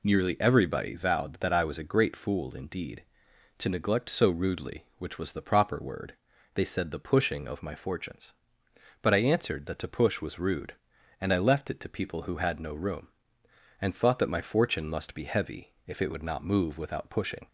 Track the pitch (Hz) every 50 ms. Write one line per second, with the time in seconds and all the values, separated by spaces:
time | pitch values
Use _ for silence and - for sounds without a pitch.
0 | - 101 101 98 92 92 - - - 117 127 123 95 76 - - - - - 87
1 | - 92 85 76 73 - 78 - - 90 87 87 85 78 73 82 80 78 - 110
2 | 110 - - - - 101 101 92 71 64 65 65 69 80 - 92 85 67 53 50
3 | - _ _ _ _ _ _ _ _ _ _ _ - 104 90 87 78 101 107 120
4 | - - - - 120 98 87 82 92 95 90 - 73 - - - - _ _ _
5 | 87 82 - - 80 - - 80 - - 104 104 104 - - - - - - -
6 | - - - _ _ _ _ _ _ _ _ 95 95 - - 92 87 78 73 -
7 | _ - - 135 - - 76 71 71 - 73 - - 76 73 - - 98 90 82
8 | - - - - - - _ _ _ _ _ _ _ _ _ _ - - _ _
9 | - 110 101 98 113 135 160 180 - - 82 73 73 - 82 - - 92 - -
10 | 120 107 - - 80 73 - - 87 95 92 69 - - - _ _ _ _ _
11 | _ _ _ _ 95 95 92 90 95 120 135 143 - - - - - - - -
12 | 95 - - 80 78 - 87 78 90 87 82 76 80 80 76 76 87 101 87 -
13 | - - _ _ _ _ _ _ _ _ _ _ _ _ _ _ 101 98 - -
14 | - 120 123 - 104 71 78 - - - - 110 120 - - - 78 78 80 78
15 | - - - 78 73 - - 107 90 - - - - _ _ _ _ - 87 -
16 | 95 76 71 78 76 80 80 67 73 85 101 101 87 80 73 76 78 - 80 78
17 | - - - - - - - - - _